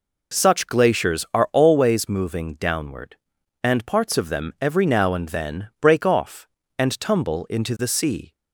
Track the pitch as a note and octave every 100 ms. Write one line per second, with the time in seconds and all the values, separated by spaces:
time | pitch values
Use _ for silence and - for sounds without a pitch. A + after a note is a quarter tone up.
0 | _ _ _ - F#3+ F3 - A#2 A#2+ A2
1 | F#2 D#2+ - A2+ - C3+ D#3+ D3+ B2 A2+
2 | - G2 F2+ F2 E2 D2+ F2 D#2+ D2 B1+
3 | B1 - _ _ _ _ B2 B2 - G#3+
4 | A3+ - E2+ D#2 D#2+ - C#3+ E3+ F#3+ A2+
5 | F#2+ F2+ E2 F2 D2+ D#2+ G#2 _ D3 D#3+
6 | F#3+ C#3+ - - _ _ _ - C3 -
7 | - G#3 F2+ D#2 - A2+ A2+ A2+ A#2+ -
8 | D#3+ E2+ - _ _